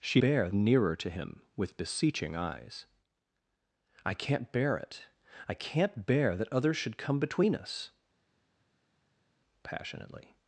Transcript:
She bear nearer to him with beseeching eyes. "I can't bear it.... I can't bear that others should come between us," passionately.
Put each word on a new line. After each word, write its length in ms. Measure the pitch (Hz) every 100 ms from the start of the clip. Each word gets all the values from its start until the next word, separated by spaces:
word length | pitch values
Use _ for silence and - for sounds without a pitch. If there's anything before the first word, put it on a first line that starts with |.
She 200 | - 131
bear 300 | 123 147 90
nearer 420 | 101 104 131 92 82
to 120 | 92
him 340 | 85 - - _ -
with 200 | 95 -
beseeching 580 | 87 - 156 - 78
eyes. 500 | 82 87 64 57 - - _ _ _ _ _ _ _ _ _ _ -
"I 100 | -
can't 360 | 95 - 143 120
bear 260 | 120 139 104
it.... 280 | - - - _ _ - -
I 60 |
can't 520 | - - 147 202 113 98
bear 300 | 135 131 90
that 160 | 113
others 240 | 131 147 156
should 220 | 127 110
come 220 | - 143
between 340 | 147 - 208
us," 360 | - - - - _ _ _ _ _ _ _ _ _ _ _ _ _ _ _ _ _
passionately. 680 | - - - - - - - _